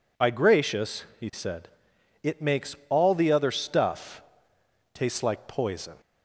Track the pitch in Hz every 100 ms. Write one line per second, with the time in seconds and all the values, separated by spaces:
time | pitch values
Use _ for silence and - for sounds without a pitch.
0 | _ _ 123 117 185 190 135 104 107 -
1 | - - 110 - 98 85 - _ _ _
2 | _ _ 147 - 147 139 - - _ 143
3 | 185 180 156 151 139 - - 165 104 -
4 | - - - _ _ _ _ _ _ -
5 | 123 - 120 104 - - 113 90 85 80
6 | _ _